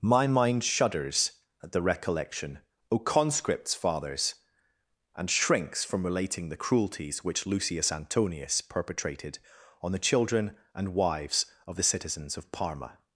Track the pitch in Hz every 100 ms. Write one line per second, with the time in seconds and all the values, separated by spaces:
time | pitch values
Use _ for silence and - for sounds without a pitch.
0 | 107 123 139 131 120 123 - - 123 85
1 | 69 - - - _ _ 82 92 90 87
2 | - 82 73 - 73 71 _ _ _ 117
3 | - 151 151 147 - 85 - - 92 78
4 | 71 69 - - _ _ _ _ _ _
5 | _ - 180 - - 135 76 - - 98
6 | 90 90 95 - 82 76 - 123 101 -
7 | 73 - 90 82 95 98 - 82 - 78
8 | 76 120 104 80 69 - - 90 - 85
9 | 80 69 76 73 _ - - _ 87 92
10 | - 131 117 113 104 - _ - 95 90
11 | 90 78 73 - - _ - 90 90 98
12 | 80 - 73 - - - 90 73 60 -
13 | _